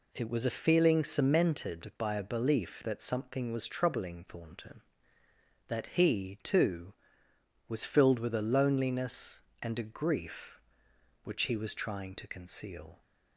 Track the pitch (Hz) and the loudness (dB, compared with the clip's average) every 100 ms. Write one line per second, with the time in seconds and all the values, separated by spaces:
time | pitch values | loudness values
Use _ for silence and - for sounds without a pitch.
0 | _ - 117 117 123 - - 165 165 160 | _ -8 -2 0 -2 0 4 6 6 4
1 | 147 - 135 156 175 147 101 85 104 _ | 2 2 4 4 4 0 -4 -8 -12 _
2 | 107 104 98 117 127 143 87 - 113 107 | -2 -2 -2 0 2 2 0 -6 -6 -4
3 | - 127 - 131 120 117 - - 175 139 | -2 -4 -4 -6 -4 -4 -6 0 0 0
4 | 90 85 - 87 82 - - - _ _ | -4 -8 -12 -14 -12 -14 -16 -18 _ _
5 | _ _ _ _ _ _ _ 113 - - | _ _ _ _ _ _ _ -6 -2 4
6 | 175 107 95 98 - 190 120 85 90 - | 4 4 -4 -10 0 4 4 0 -10 -18
7 | _ _ _ _ _ _ _ 113 - 147 | _ _ _ _ _ _ _ -6 2 6
8 | 131 123 113 110 107 131 139 135 131 127 | 6 6 0 -2 2 2 4 2 0 -2
9 | 127 - - - _ _ 113 117 107 - | -4 -6 -12 -14 _ _ -4 -4 -6 -4
10 | 160 123 85 - - - _ _ _ _ | 0 0 -4 -14 -16 -20 _ _ _ _
11 | _ _ - - - 110 107 - - 101 | _ _ -10 -4 -2 -2 -2 -6 -6 -6
12 | 95 92 - - 87 - 101 85 82 85 | -8 -10 -12 -12 -10 -10 -8 -10 -14 -18
13 | _ _ _ | _ _ _